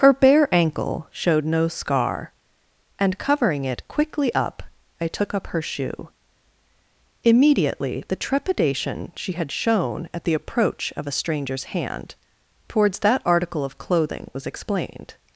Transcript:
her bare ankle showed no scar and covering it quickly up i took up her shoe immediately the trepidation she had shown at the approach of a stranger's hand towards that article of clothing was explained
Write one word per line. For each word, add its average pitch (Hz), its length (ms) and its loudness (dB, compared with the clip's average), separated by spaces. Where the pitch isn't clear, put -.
her 269 120 8
bare 277 380 6
ankle 160 600 0
showed 156 340 2
no 160 220 2
scar - 680 -2
and 190 220 0
covering 175 460 0
it 127 220 -4
quickly 294 460 -2
up - 300 -2
i 165 80 -2
took - 280 -4
up 190 180 -4
her 165 80 0
shoe - 480 -8
immediately 226 840 4
the 185 80 -2
trepidation 156 1000 -2
she - 180 -8
had 160 180 -4
shown 190 600 -2
at - 120 -8
the 165 100 0
approach - 640 -2
of 147 80 -6
a 143 60 -6
stranger's 139 540 -4
hand - 500 -6
towards 208 340 2
that 233 240 2
article 175 380 0
of 139 140 -6
clothing - 560 -2
was 135 140 -8
explained - 680 -8